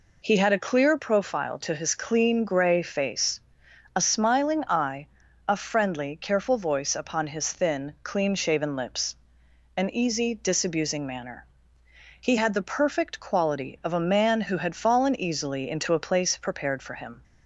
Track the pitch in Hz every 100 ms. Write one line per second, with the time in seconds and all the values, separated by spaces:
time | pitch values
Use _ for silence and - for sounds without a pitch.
0 | _ _ - 208 202 196 - 254 277 311
1 | - 214 190 151 127 135 - 151 160 -
2 | - 233 226 233 214 180 180 175 165 -
3 | 135 90 - - _ _ - - - 190
4 | - - 214 262 285 311 - 170 143 139
5 | 147 _ - _ - 202 - 226 202 151
6 | 143 156 - 202 - 254 170 143 139 143
7 | - 165 151 151 - - 180 139 143 -
8 | - 202 196 190 - 156 147 135 120 -
9 | - - _ _ _ _ _ - 190 233
10 | 247 214 233 220 - 175 190 160 151 151
11 | 139 127 123 117 - _ _ _ _ -
12 | - - - 240 220 202 180 - 285 -
13 | 320 - - 190 160 143 135 - 170 170
14 | 170 202 220 226 185 185 175 - 226 247
15 | 277 254 175 147 143 135 131 156 - 160
16 | - 185 180 - - - 139 131 - 123
17 | 117 117 - -